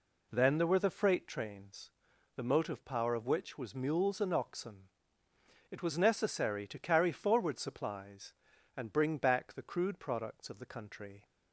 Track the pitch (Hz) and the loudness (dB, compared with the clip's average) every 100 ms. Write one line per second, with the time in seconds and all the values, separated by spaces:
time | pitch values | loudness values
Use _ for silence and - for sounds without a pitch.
0 | _ _ _ 110 131 151 170 185 185 - | _ _ _ 2 4 4 2 4 2 2
1 | 202 180 - 143 110 101 101 - - _ | 2 2 -2 -8 -6 -8 -16 -18 -20 _
2 | _ _ _ - 120 147 160 127 - 127 | _ _ _ -8 2 2 2 -6 -4 -2
3 | 117 120 117 160 - - 113 131 131 160 | 0 0 2 0 0 -10 -8 -4 0 2
4 | 196 196 196 165 117 - 120 98 95 _ | 0 0 0 0 -2 -10 -14 -16 -20 _
5 | _ _ _ _ _ _ _ - 170 147 | _ _ _ _ _ _ _ -4 -2 4
6 | 202 214 214 - 120 104 101 - - 165 | 4 4 -4 0 -2 -2 -6 -10 2 4
7 | 175 - 202 233 180 120 160 - 120 101 | 4 0 2 2 2 -4 -8 -6 -6 -6
8 | 98 98 - _ _ _ _ - 113 151 | -12 -18 -20 _ _ _ _ -10 -2 2
9 | 156 151 135 127 - - - 180 185 190 | 2 2 2 2 -2 -14 -6 -2 -2 -4
10 | - 117 110 - - 107 120 120 104 - | -4 -4 -4 -10 -14 -12 -12 -12 -12 -12
11 | 101 101 _ _ _ | -14 -14 _ _ _